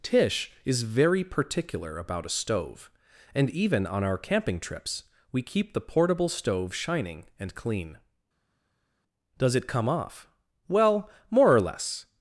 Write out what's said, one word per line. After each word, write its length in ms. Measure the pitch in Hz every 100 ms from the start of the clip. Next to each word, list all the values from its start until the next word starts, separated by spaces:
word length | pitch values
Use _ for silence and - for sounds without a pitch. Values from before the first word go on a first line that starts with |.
Tish 500 | - 247 123 - - -
is 180 | - 123
very 400 | 113 113 160 190
particular 720 | 185 - 139 - 160 87 82 80
about 280 | 85 87
a 100 | 78
stove, 560 | - - 107 71 52 - _ _ - -
and 160 | 139 139
even 360 | 165 208 123
on 180 | 92 98
our 140 | 98 95
camping 420 | - 214 - 87
trips 460 | - 80 - - _ _ _
we 100 | 127
keep 340 | 127 196 208
the 80 | -
portable 480 | - 160 175 175 175
stove 440 | - - 95 92
shining 540 | - - 170 92 78 - _
and 140 | 95
clean. 460 | - 120 104 80 - _ _ _ _ _ _ _ _ _ _ _ _ _ _
"Does 160 | 131
it 140 | 120 -
come 220 | 123 113
off?" 380 | 160 - - - _ _ _ -
"Well, 420 | 196 220 208 202 - _
more 240 | 233 254
or 80 | 120
less 440 | 87 - - - - _